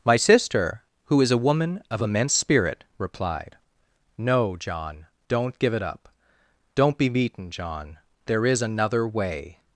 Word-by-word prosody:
My 115 -1 +6
sister, 240 - +4 0.2
who 145 -3 +4
is 130 - +4
a 125 - +4
woman 160 - 0
of 110 +1 -4
immense 115 +5 +1
spirit, - - +3
replied, - - -7 0.6
"No, 115 -5 +1
John, 80 -4 -9 0.2
don't 125 +1 -2
give 130 -3 +1
it 110 -3 -2
up. - - -9 0.6
Don't 140 +1 +3
be 140 - +3
beaten, 120 -8 -3
John. 80 -3 -9 0.3
There 110 0 0
is 130 -1 +3
another 110 0 0
way." 95 -5 -6
115 Hz, 150 wpm, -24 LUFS, 95-130 Hz, 0.6 s, My